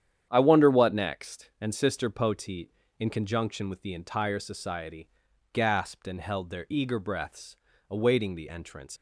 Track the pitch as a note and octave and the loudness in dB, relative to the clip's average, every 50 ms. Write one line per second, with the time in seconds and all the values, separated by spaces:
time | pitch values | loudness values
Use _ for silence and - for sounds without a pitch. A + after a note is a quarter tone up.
0 | _ _ _ _ _ _ B2 B2+ C3+ D3 D#3+ D#3 D3 C#3+ C3 B2 A#2+ A2 G#2 G#2 | _ _ _ _ _ _ 4 6 8 8 8 10 10 8 8 8 6 6 4 0
1 | G2 E2 C#2 _ - - - - - _ _ _ G#2 A2 G#2+ - - C3+ - - | -2 -2 -4 _ -14 -18 -18 -18 -20 _ _ _ -6 -6 -4 0 0 0 0 0
2 | C3 A#2 - - A#2+ A2 G#2 - - - F#2+ F2 E2 _ _ _ _ _ _ _ | -6 -6 -2 -2 -2 -2 -2 -4 -8 -10 -10 -10 -12 _ _ _ _ _ _ _
3 | A2+ A2+ - - G#2+ G2 A#2 A2+ A2+ G#2 - - G#2 G2 F#2+ - - G2+ F2+ E2+ | -4 -2 -2 -2 -4 -2 -2 -2 -2 -4 -6 -6 -6 -6 -8 -8 -8 -10 -10 -10
4 | F2 - - A2 G#2+ G#2 G2+ G2+ - - G2+ - - G2 F2 F2 E2 D#2+ D#2+ D#2+ | -12 -6 -4 -4 -2 -2 -4 -6 -6 -10 -12 -10 -8 -8 -8 -8 -10 -12 -14 -16
5 | E2 _ _ _ _ _ _ _ _ _ - A#2+ A2+ A2 G#2 F#2+ - - - _ | -18 _ _ _ _ _ _ _ _ _ -2 0 2 2 2 2 0 -4 -14 _
6 | - F#2+ F2+ F2+ - G2+ G#2 F#2+ F2+ E2+ F#2 F2+ E2+ _ D3+ D3 C3+ B2+ B2 A2 | -10 -10 -10 -8 -6 -6 -6 -6 -6 -8 -10 -10 -8 _ -4 -4 -2 -2 -4 -4
7 | F2+ B2+ A#2 E2 D#2 - - - - - - _ _ _ _ _ _ _ G2+ G#2+ | -4 -4 -6 -6 -6 -8 -10 -18 -20 -20 -20 _ _ _ _ _ _ _ -4 2
8 | A2 A#2+ B2+ B2+ A2 F#2+ F2+ E2 D#2 - E2 E2+ D#2+ - - D2 C2+ - - - | 2 4 4 4 0 -2 -6 -8 -10 -12 -12 -12 -12 -14 -16 -18 -16 -16 -18 -18